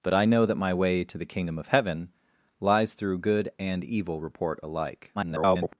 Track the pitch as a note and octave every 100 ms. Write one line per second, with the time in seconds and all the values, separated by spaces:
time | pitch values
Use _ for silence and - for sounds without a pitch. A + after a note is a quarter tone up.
0 | F#2 F#2+ G#2+ A#2 A2 G2 F#2+ F2+ F#2 F2+
1 | F2 E2 E2 - E2+ D#2+ - C3+ G#2 E2
2 | F2 _ _ _ _ _ G2 G#2+ A2 -
3 | G2+ F#2 G#2 G#2 G#2 - G2 F#2 - A2
4 | F2 D#2+ D#2 - E2+ - D#2 D#2+ D2+ -
5 | - G#2 F2 F2 G2 F#2 F2+